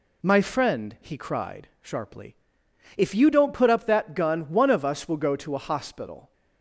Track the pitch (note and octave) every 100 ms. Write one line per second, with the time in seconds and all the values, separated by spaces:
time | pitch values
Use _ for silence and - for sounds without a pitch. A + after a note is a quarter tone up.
0 | _ _ F3+ G3+ F#3+ - B3+ C3 G#2+ -
1 | - D3+ - C3 F#2+ G2 - _ - C3+
2 | G#2 - G#2 _ _ _ _ _ - -
3 | F#3+ G3 D4+ C#4+ C#4+ C#4+ B3 A3+ - G#3+
4 | - D#3 D#3+ E3 D3 F3+ C4+ G3+ C#3 D3
5 | - D3+ D3 C#3 D#3 C#3 - D3 - -
6 | G2+ D2+ _ _ _ _